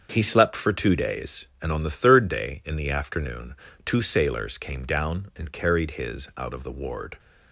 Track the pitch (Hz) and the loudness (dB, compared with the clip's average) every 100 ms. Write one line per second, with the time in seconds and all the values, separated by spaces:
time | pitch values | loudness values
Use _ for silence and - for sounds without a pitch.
0 | - 113 107 113 107 - 107 104 104 90 | -2 2 6 6 6 4 0 2 2 2
1 | 57 50 - - - _ 80 78 78 - | 0 -4 -6 -8 -10 _ -2 -2 -2 2
2 | 123 131 101 53 58 64 71 78 71 71 | 6 8 6 -4 -6 -10 -6 -4 -2 -4
3 | 69 82 67 60 58 65 - - - 123 | -4 -4 -6 -8 -12 -16 -20 -12 -2 0
4 | 113 - 71 58 52 - - 65 62 73 | 4 4 2 0 -6 -8 -8 -8 -2 -2
5 | 78 87 101 - 78 - 87 85 82 - | 0 -4 -8 -12 -10 -4 0 0 0 -6
6 | 60 58 - - 64 64 65 65 67 55 | -8 -8 -10 -8 -10 -8 -10 -8 -8 -8
7 | 50 - _ _ _ | -10 -16 _ _ _